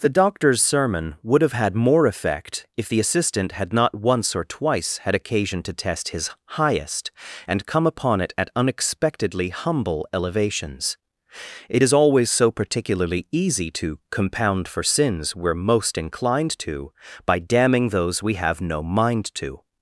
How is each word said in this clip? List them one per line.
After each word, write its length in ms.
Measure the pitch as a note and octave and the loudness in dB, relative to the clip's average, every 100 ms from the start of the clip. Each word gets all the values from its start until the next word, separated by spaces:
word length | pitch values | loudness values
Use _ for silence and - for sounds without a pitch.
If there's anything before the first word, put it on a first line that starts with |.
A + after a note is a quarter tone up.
The 80 | C#3+ | 2
doctor's 540 | D#3 G3 - D3 A#2+ | 4 2 4 2 4
sermon 540 | - D3 C3 F2 D#2+ D2+ | 2 2 0 0 -4 -8
would 200 | A2+ C#3+ | 0 2
have 100 | D#3 | 4
had 240 | A#2 G#2 G2 | 2 0 2
more 300 | A#2+ D#3+ C3+ | 4 6 4
effect 600 | - F2+ D2 - - - - | 2 -4 -4 -8 -14 -10 -10
if 100 | A2 | -2
the 140 | A2 | 0
assistant 500 | G#2 E3+ E3 G#2 F#2 | 0 0 0 -2 -4
had 220 | - F2+ | -4 -2
not 200 | A2+ A#2+ | 0 0
once 400 | G#2 A2 B2+ G2+ | 0 0 2 0
or 120 | F2+ E2 | -4 -6
twice 540 | - D3 A2+ - - | -4 -2 0 -4 -6
had 140 | - | -2
occasion 480 | F#2+ - A2 G2+ F#2 | -2 0 0 0 -4
to 100 | E2 | -6
test 420 | E2+ F#2 E2+ - E2 | -6 -4 -4 -6 -6
his 140 | - - _ - | -8 -10 _ 0
highest, 560 | D3+ F#2+ D2 - - _ - - - | 2 2 -2 -10 -10 _ -18 -14 -4
and 200 | G2 - | -4 0
come 200 | D#3+ E3 | 0 0
upon 360 | - C3 G2+ | 0 0 0
it 100 | F2+ - | 0 -2
at 120 | F#2+ - | -2 0
unexpectedly 960 | B2+ - - - D#3 - G2+ F#2 F2+ | 0 0 -6 0 -2 0 -4 -2 -4
humble 580 | - E3+ D#3+ F2+ D#2 - | -4 -2 -2 -2 -4 -4
elevations. 840 | F#2 F2+ G2+ G#2 - D#2 C2+ - - _ _ _ - - - - | -4 -2 0 0 -2 -8 -8 -8 -8 _ _ _ -18 -18 -18 -2
It 160 | B2 | 2
is 100 | B2+ | 6
always 380 | C#3+ D3+ C3+ A#2 | 6 6 6 2
so 220 | - A#2 | 2 2
particularly 760 | - G#2 B2 - F#2+ F2 F2+ - | 2 -4 -4 -2 0 0 -2 -2
easy 400 | D#3+ F#3+ G#2 E2 | -2 0 -2 -4
to 260 | - E2 D2+ _ | -4 -6 -6 _
"compound 560 | - F#2+ - G#2+ F#2+ E2+ | -2 -2 0 0 0 -4
for 160 | - | -4
sins 500 | - - C#3+ E2+ D2 | -2 0 0 0 -6
we're 220 | E2+ F2 E2+ | -2 -2 0
most 420 | G2 A#2 - - | 2 2 0 -6
inclined 580 | D#2+ - B2 C3 D#3+ - | -8 -4 -2 0 -2 -6
to 320 | - D2 C#2 _ - - - | -6 -8 -10 _ -20 -6 0
by 140 | F2+ | 0
damning 500 | E2+ A#2 B2+ B2 B2 | 4 4 6 4 2
those 320 | F#2+ F2 F2 | 2 0 0
we 140 | G#2 F#2+ | -2 0
have 260 | E2+ E2 | -2 -2
no 220 | F2 D#2 | -2 -4
mind 500 | E2 G2+ A#2 A2+ G#2 | 0 2 2 0 -4
to." 280 | - C#2 C2 _ _ | -8 -10 -10 _ _